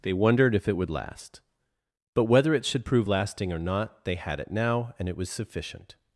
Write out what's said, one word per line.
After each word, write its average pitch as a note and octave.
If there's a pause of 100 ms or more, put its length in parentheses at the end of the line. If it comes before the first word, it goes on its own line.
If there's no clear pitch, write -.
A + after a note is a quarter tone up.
They F#2+
wondered A#2
if G2+
it G2+
would F2
last. G1+ (720)
But A#2+
whether C3+
it C3
should B2
prove A#2
lasting G2
or E2
not, F#2+
they F#2
had D#2
it -
now A#2
and F2+
it F2
was F2+
sufficient. - (180)